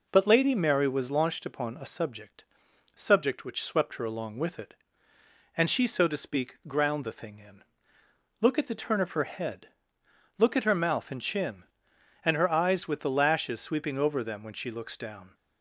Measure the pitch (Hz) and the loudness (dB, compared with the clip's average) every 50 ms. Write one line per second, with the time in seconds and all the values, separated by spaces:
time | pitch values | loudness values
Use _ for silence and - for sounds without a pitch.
0 | _ _ - 190 190 208 214 254 269 277 262 208 170 156 143 139 143 135 127 135 | _ _ 2 4 6 8 6 6 6 2 2 2 2 2 4 4 2 2 2 0
1 | 127 123 143 147 160 165 - - - - - - 127 113 120 156 139 - - - | -2 0 0 0 2 0 -2 -4 -8 -10 -6 -6 -6 -6 -6 -8 -8 -8 -4 -4
2 | 170 139 117 107 107 - _ - _ _ _ _ _ _ _ _ _ _ _ - | -4 -4 -4 -14 -18 -18 _ -20 _ _ _ _ _ _ _ _ _ _ _ -6
3 | - - 208 180 143 143 123 - - 131 - - - - - 160 156 - - - | 4 4 4 4 4 -2 -2 -2 -10 -8 -6 -4 -4 0 2 2 0 0 -4 -6
4 | 120 110 110 113 113 110 107 120 156 170 - - 104 _ - _ _ _ _ _ | -4 -4 -4 -4 -6 -8 -4 -4 -4 -4 -4 -8 -12 _ -16 _ _ _ _ _
5 | _ _ _ _ _ _ _ _ _ _ _ - 165 156 - - 247 - - - | _ _ _ _ _ _ _ _ _ _ _ 0 2 2 2 2 2 0 4 4
6 | 175 160 151 139 - - - 139 127 - - _ _ 151 127 147 147 147 151 151 | 4 4 2 -2 -4 -2 -2 -2 -2 -4 -10 _ _ -4 0 2 2 2 0 -2
7 | 131 113 107 - - 107 104 107 104 104 101 95 - _ _ _ _ _ _ _ | -4 -6 -8 -10 -14 -14 -14 -16 -20 -20 -20 -20 -20 _ _ _ _ _ _ _
8 | _ _ _ _ _ _ _ _ 208 254 262 - - - 233 - - - 220 202 | _ _ _ _ _ _ _ _ 2 4 4 2 -2 -2 -6 -8 -2 -2 0 0
9 | 185 - - 160 139 - - - 175 135 98 92 - - _ _ _ _ _ _ | 0 0 0 -2 -2 -2 -4 -6 -6 -6 -6 -8 -16 -20 _ _ _ _ _ _
10 | _ _ _ _ _ _ _ - 214 240 - 269 214 214 202 170 170 170 151 113 | _ _ _ _ _ _ _ 2 2 4 4 0 0 2 0 2 2 0 0 -2
11 | - - 139 127 - - - 202 185 131 101 92 - _ _ _ _ _ _ _ | -2 -6 -10 -6 -6 -4 -2 -2 -2 -4 -6 -10 -20 _ _ _ _ _ _ _
12 | _ _ _ _ - 165 160 147 170 180 160 160 175 180 190 180 - - 151 - | _ _ _ _ -2 0 2 2 2 2 2 2 2 2 2 0 0 -4 -4 -2
13 | - 143 131 139 143 151 160 151 - - 120 110 - - 160 151 147 151 135 135 | -2 0 2 4 4 4 4 2 0 -4 -4 -6 -4 -4 -4 -4 -4 -4 -2 0
14 | 143 151 147 135 113 113 107 104 107 110 104 - - 127 110 117 110 - - - | 0 0 0 -2 -4 -4 -8 -8 -10 -12 -10 -8 -8 -8 -8 -8 -8 -8 -8 -8
15 | 123 107 107 98 92 92 _ _ _ _ _ _ | -8 -12 -12 -14 -18 -20 _ _ _ _ _ _